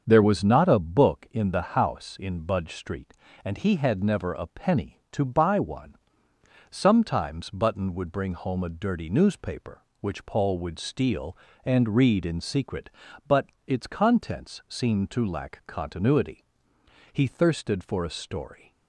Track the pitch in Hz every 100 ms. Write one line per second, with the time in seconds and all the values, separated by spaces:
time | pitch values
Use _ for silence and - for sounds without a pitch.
0 | - 110 104 104 101 127 180 117 80 92
1 | 117 76 - 113 101 90 85 131 98 -
2 | - - 95 87 80 92 80 - - 80
3 | - _ _ - 98 98 202 185 135 98
4 | 104 104 90 80 85 - - 151 65 _
5 | _ - 135 127 165 202 95 - 73 -
6 | _ _ _ _ _ - _ - 185 226
7 | 214 117 76 80 - 92 110 107 95 90
8 | 85 98 95 87 95 92 87 82 101 85
9 | 80 113 202 - - 73 62 - _ _
10 | 101 95 - 113 98 90 87 82 - -
11 | 131 85 71 - - _ 131 127 113 107
12 | 131 101 85 85 - 139 127 69 - _
13 | - - _ 139 - _ - 127 - -
14 | 220 240 - 76 64 - _ - 123 101
15 | 98 123 107 78 67 - - - 80 -
16 | 107 143 - - _ _ _ _ _ _
17 | - - 135 - 170 147 - 98 - 98
18 | 85 - - 80 67 - _ _